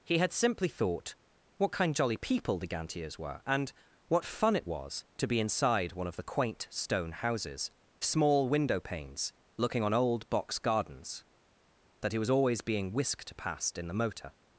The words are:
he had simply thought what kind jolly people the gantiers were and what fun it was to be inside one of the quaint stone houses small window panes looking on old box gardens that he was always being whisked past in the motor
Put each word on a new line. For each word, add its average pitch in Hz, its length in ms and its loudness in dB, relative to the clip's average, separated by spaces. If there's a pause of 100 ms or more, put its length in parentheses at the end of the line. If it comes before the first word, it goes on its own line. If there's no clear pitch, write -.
he 170 140 2
had 180 160 4
simply 233 340 2
thought - 480 -2 (420)
what 196 140 2
kind 165 240 2
jolly 120 220 2
people 165 400 0
the 87 100 -4
gantiers 82 520 -6
were 76 260 -6
and 135 260 0 (360)
what 170 180 2
fun 220 300 2
it - 100 -2
was 71 400 -6 (120)
to 131 100 0
be 117 120 2
inside 107 540 2
one 90 140 -4
of 87 80 -6
the - 80 -8
quaint - 480 -2
stone 85 420 -2
houses 101 580 -4 (340)
small 147 440 4
window 135 300 4
panes 71 540 -6 (240)
looking 117 260 0
on 104 120 2
old 120 340 2
box - 300 -2
gardens 90 680 -4 (760)
that 104 100 -2
he 113 60 0
was 110 120 2
always 131 320 4
being 98 300 -2
whisked - 440 -4
past - 420 -6
in 85 100 -6
the 87 60 -4
motor 107 400 -4 (240)